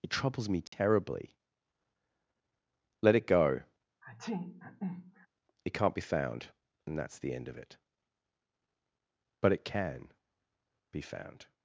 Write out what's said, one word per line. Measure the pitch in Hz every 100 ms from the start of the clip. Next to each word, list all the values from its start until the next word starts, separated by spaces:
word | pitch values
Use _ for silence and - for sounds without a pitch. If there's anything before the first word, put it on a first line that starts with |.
"It | -
troubles | - 139 127 104
me | 90
terribly."" | - - 101 107 87 50 - _ _ _ _ _ _ _ _ _ _ _ _ _ _ _ _ _
Let | 107
it | 113 -
go; | 90 76 64 - _ _ _ - - - 196 175 - - - 185 175 - _ _ _ _ _
it | -
can't | - 101
be | -
found, | - 82 67 58 - _ _ _
and | - 78
that's | 65 -
the | 69
end | 64 62
of | 60
it."" | - - _ _ _ _ _ _ _ _ _ _ _ _ _ _ _ _
But | 98
it | 95
can | - 104 90 65 - _ _ _ _ _ _ _ _
be | 78
found." | - - - - - _